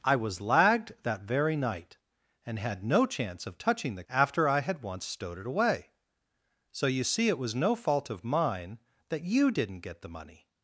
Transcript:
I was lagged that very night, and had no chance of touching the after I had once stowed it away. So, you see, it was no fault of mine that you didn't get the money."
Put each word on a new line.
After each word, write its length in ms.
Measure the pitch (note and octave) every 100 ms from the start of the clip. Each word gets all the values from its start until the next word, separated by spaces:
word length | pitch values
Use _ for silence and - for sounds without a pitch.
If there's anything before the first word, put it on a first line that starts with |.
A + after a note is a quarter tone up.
I 120 | -
was 260 | C3+ A2 F#2
lagged 520 | G#2 C#3+ G3 A#3 A3 -
that 180 | B2 G2+
very 340 | G2+ C3 D#3
night, 420 | D#3 B2+ F2+ - - _ _ _ _
and 120 | - A2
had 260 | A2+ F#2+
no 220 | G#2+ F3
chance 400 | B3+ - G#2+ F2+
of 120 | - -
touching 380 | - A3+ C3+
the 80 | F#2 F2
after 380 | B2+ C#3 - D3+
I 140 | C#3+
had 220 | C#3 E3+
once 220 | A2 F#2
stowed 320 | - - F#2 F2
it 100 | G#2
away. 440 | D#3+ A#3 A#2+ - _ _ _ _ _ _ _ _
So, 160 | - C3+
you 160 | C3
see, 260 | - - A3+
it 100 | C#3
was 160 | B2
no 200 | A#2 F3
fault 340 | A#3+ - C#3+ -
of 160 | G2
mine 540 | A#2 D3+ D#3 F#2 F2 A2+ _ _ _
that 140 | D#3
you 280 | F3 A#3+ C#4+
didn't 280 | F#3 G2+ F#2
get 220 | F2+ E2
the 80 | E2+
money." 400 | E2 D2+ F2+ _ _